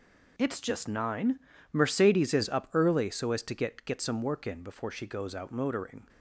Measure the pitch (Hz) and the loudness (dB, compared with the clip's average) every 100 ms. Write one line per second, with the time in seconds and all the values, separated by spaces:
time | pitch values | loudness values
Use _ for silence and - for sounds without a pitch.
0 | _ _ _ - 269 - - 110 - 107 | _ _ _ -4 -2 -2 -4 -2 -2 -2
1 | 113 107 233 262 _ - - 151 147 - | -2 0 0 0 _ -20 -6 2 4 6
2 | 196 180 135 139 113 135 - 160 170 160 | 6 6 2 2 2 -2 0 4 4 4
3 | 104 - 120 117 - 117 113 - - 131 | 0 -2 -2 -2 -4 -4 -4 -6 -8 -4
4 | - 113 123 147 - 85 90 - 113 - | -2 -2 -2 -4 -6 -8 -12 -8 -8 -8
5 | 104 107 98 92 92 117 135 117 - 104 | -8 -6 -6 -8 -8 -4 -2 -2 -6 -12
6 | - _ | -20 _